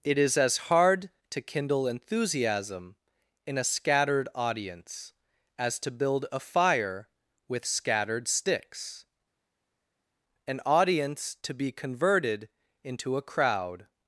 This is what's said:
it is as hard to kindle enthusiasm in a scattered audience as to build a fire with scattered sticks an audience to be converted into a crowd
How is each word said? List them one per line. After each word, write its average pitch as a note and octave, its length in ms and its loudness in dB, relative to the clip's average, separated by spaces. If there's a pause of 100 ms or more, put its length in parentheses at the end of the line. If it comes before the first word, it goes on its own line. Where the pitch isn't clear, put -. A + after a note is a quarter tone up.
it C#3+ 140 2
is C#3+ 180 4
as C3 220 4
hard F#3 540 4 (180)
to C#3 120 -6
kindle C#3 460 -2
enthusiasm A2 1080 -2 (500)
in C#3 140 -4
a B2+ 40 -2
scattered C#3+ 720 2
audience G#2+ 800 -6 (460)
as B2 180 -2
to - 140 -6
build C3+ 400 0
a C3+ 80 -6
fire A#2 680 0 (400)
with B2 180 -4
scattered A2 600 -2
sticks - 800 -4 (1400)
an C3+ 180 -6
audience D3+ 760 2
to C#3+ 120 -8
be C3 160 -2
converted B2+ 760 0 (340)
into C3 340 -4
a C#3 60 -2
crowd G2 680 0 (180)